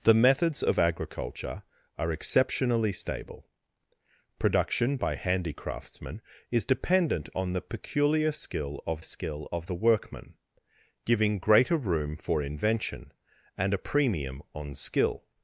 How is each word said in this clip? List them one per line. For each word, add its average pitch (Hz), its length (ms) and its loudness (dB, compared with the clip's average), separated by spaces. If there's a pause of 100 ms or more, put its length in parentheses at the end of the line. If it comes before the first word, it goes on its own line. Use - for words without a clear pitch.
The 113 120 8
methods 135 480 4
of 92 160 2
agriculture 76 800 -2 (340)
are 82 160 -2
exceptionally 117 800 0
stable; - 540 -6 (920)
production 107 580 2
by 78 180 0
handicraftsmen 82 1040 -4 (280)
is 117 160 0
dependent 143 680 0
on 92 180 0
the 90 80 0
peculiar 151 720 0
skill 73 560 -4
of 80 160 -2
skill 76 520 -6
of 85 160 -4
the 92 80 -2
workman, 104 640 0 (680)
giving 107 320 2
greater 113 400 4
room 78 400 0
for 80 240 0
invention 76 720 -4 (420)
and 98 200 0
a - 80 -6
premium 76 580 0 (140)
on 73 180 -4
skill. - 520 0 (180)